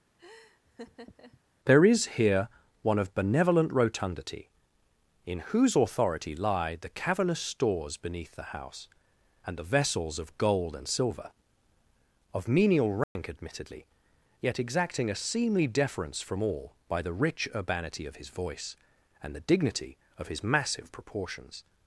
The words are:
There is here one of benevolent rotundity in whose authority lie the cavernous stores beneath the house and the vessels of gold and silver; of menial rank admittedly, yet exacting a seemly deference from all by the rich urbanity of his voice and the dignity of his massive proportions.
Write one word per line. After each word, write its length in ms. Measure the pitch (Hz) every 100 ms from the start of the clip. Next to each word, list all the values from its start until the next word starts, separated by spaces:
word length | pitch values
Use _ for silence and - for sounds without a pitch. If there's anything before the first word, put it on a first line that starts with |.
| _ _ 349 453 440 _ _ - - - 240 - 247 _ _ _
There 200 | - 135
is 220 | 190 240 - -
here 320 | 107 95 - - _ _
one 160 | 110 104
of 160 | 95
benevolent 580 | - 95 135 180 175 160
rotundity 800 | 127 113 - 95 85 - - - _ _ _ _ _ _ _
in 140 | - 90
whose 380 | - 220 262 160
authority 580 | 113 - 107 80 -
lie 400 | 78 104 95 82
the 140 | 82 90
cavernous 500 | - 165 190 180 165
stores 580 | - - 117 90 73 -
beneath 380 | 87 87 78
the 160 | - 78
house 380 | 76 67 - - _ _ _ _ _ -
and 100 | 90
the 120 | 85
vessels 500 | 139 143 - 80 76
of 180 | 78 -
gold 360 | 107 98 87
and 140 | 73 69
silver; 420 | - 127 92 - _ _ _ _ _ _ _ _ _ _
of 140 | 98 110
menial 440 | 143 208 165 110
rank 360 | 101 139 - -
admittedly, 580 | 76 80 - - - - _ _ _ _ _
yet 180 | 127 117
exacting 500 | 120 143 175 - 117
a 60 |
seemly 540 | 98 - 233 233 196 143
deference 520 | 110 139 - 78 -
from 220 | - 95
all 320 | 107 76 67 _ _
by 120 | 87
the 120 | 85
rich 340 | 87 160 - -
urbanity 520 | 110 95 90 80 - 76
of 100 | -
his 120 | -
voice 460 | - 87 71 - - _ _ _ _
and 100 | 73
the 140 | 73 -
dignity 520 | 185 135 - 65 - _ -
of 80 | -
his 160 | -
massive 480 | 104 147 131 - -
proportions. 720 | - - 104 90 - 62 - _ _